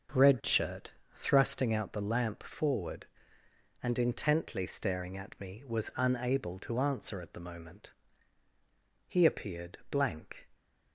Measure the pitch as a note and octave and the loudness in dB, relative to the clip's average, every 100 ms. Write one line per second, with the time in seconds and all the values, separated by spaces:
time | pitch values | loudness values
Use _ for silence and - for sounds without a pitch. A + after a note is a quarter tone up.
0 | - C3 C#3 B2+ - - E2 F#2 - - | -2 6 8 6 2 0 0 -6 -12 -20
1 | - - - C#3 C3 - A#2+ A2 G#2+ G#2 | -20 -10 4 4 4 2 0 0 -2 -4
2 | G2+ A#2 A#2 G2 - - D3+ A#2+ E2+ D#2+ | 0 0 0 -4 -12 -2 0 0 -2 -8
3 | - _ _ - - _ _ _ A#2+ B2 | -12 _ _ -20 -20 _ _ _ -2 0
4 | B2 - - D#3 - G#2 F#2 - G#2 F#2 | 0 2 2 2 0 -4 -4 -2 0 -2
5 | F2+ F#2+ G2 - F#2+ G#2 C3+ A2+ G#2 - | -4 -8 -10 -10 -10 -10 -4 -2 -2 0
6 | B2+ B2 B2 C3 F2+ F#2 - A#2 C#3+ B2+ | 0 2 0 -2 -2 -8 -4 0 0 -2
7 | - G2 E2+ F2 F2 E2+ E2 G2 - _ | -4 -6 -8 -10 -8 -8 -12 -14 -20 _
8 | _ _ _ _ _ _ _ _ _ _ | _ _ _ _ _ _ _ _ _ _
9 | _ F3+ E3 - G#2+ E2+ E2+ - - C#3 | _ 4 4 4 -8 -6 -8 -12 -4 0
10 | C3 D#2 - - - _ _ _ _ | 0 -2 -10 -18 -20 _ _ _ _